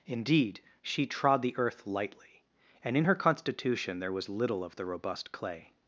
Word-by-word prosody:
Indeed, 120 - +2 0.2
she 145 - 0
trod 135 -1 +4
the 125 -1 -1
earth 120 -1 -1
lightly, 100 0 -6 0.4
and 120 +4 0
in 155 - +5
her 195 +3 +6
constitution 130 - +1
there 90 +1 -3
was 95 +2 -4
little 105 -2 -1
of 85 -1 -10
the - - -6
robust 90 -1 -6
clay. - - -8
120 Hz, 175 wpm, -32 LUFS, 95-135 Hz, 0.4 s, her